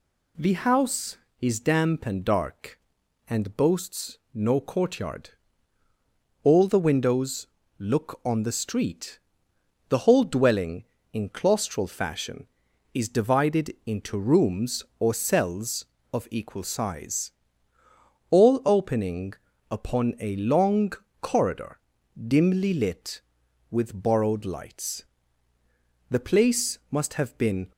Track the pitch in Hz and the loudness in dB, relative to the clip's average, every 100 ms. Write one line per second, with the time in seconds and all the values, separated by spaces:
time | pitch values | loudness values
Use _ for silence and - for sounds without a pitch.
0 | _ _ _ - 165 180 247 254 269 - | _ _ _ -4 -2 0 2 2 2 -4
1 | - - _ _ 123 117 - 160 160 160 | -8 -14 _ _ -2 0 2 2 2 -2
2 | - 95 98 101 69 _ - - _ _ | -4 -4 0 0 0 _ -20 -20 _ _
3 | _ _ - 113 101 - 147 180 - - | _ _ -4 -4 -4 0 0 0 -4 -12
4 | - - _ 107 107 135 - 185 180 - | -12 -16 _ -4 0 0 -2 -4 -4 -4
5 | 92 - - _ _ _ _ _ _ _ | -8 -8 -16 _ _ _ _ _ _ _
6 | _ _ _ _ 143 165 190 202 160 139 | _ _ _ _ 4 6 4 2 2 2
7 | 127 127 135 - - _ _ _ 101 - | 2 0 -2 -8 -14 _ _ _ -2 -2
8 | - - - 110 110 - - 247 127 - | -2 -10 -4 -2 -2 -6 -4 -4 -4 -6
9 | - - _ _ _ _ _ _ _ 131 | -16 -18 _ _ _ _ _ _ _ 2
10 | - 262 196 131 127 104 85 85 - _ | 6 6 4 4 4 4 -2 -8 -14 _
11 | _ - 101 - 180 208 - - 92 - | _ -6 -6 0 2 2 0 -4 -4 -4
12 | 85 76 - - - _ _ _ _ 131 | -6 -6 -10 -12 -18 _ _ _ _ -6
13 | 107 120 107 131 151 160 156 - - 104 | -2 -2 2 2 2 0 -4 -10 -6 -6
14 | - 104 101 175 123 90 123 - - _ | -4 -4 4 4 4 0 -4 -6 -12 _
15 | 113 113 - 185 92 90 113 - - _ | 0 0 0 0 0 -6 -6 -8 -10 _
16 | _ 123 - 110 - 98 90 - 107 80 | _ -8 -6 -8 -8 -10 -8 -4 -4 -6
17 | - - - _ _ _ _ _ _ _ | -8 -8 -8 _ _ _ _ _ _ _
18 | _ _ _ 175 226 262 233 202 190 123 | _ _ _ 6 8 6 2 2 2 -2
19 | 95 87 95 - _ _ _ 107 - 123 | -2 -6 -8 -12 _ _ _ -10 -4 0
20 | 120 - 110 98 107 151 196 208 202 - | 0 -2 -6 -4 0 2 2 2 -2 -6
21 | _ _ - 247 110 73 - - _ _ | _ _ -2 0 0 -2 -12 -18 _ _
22 | _ - 113 139 180 185 196 170 98 - | _ -14 0 4 4 2 0 0 -2 -4
23 | - - _ _ _ _ _ 117 113 98 | -14 -16 _ _ _ _ _ -4 -4 -4
24 | 113 113 107 110 101 80 - - - - | 0 2 2 -2 -6 -8 -12 -12 -10 -10
25 | _ _ _ _ _ _ _ _ _ _ | _ _ _ _ _ _ _ _ _ _
26 | _ - - 190 240 240 - - _ 147 | _ -4 2 4 4 2 -4 -8 _ -4
27 | - - 131 _ 113 95 92 | -4 -4 -6 _ -2 -2 -6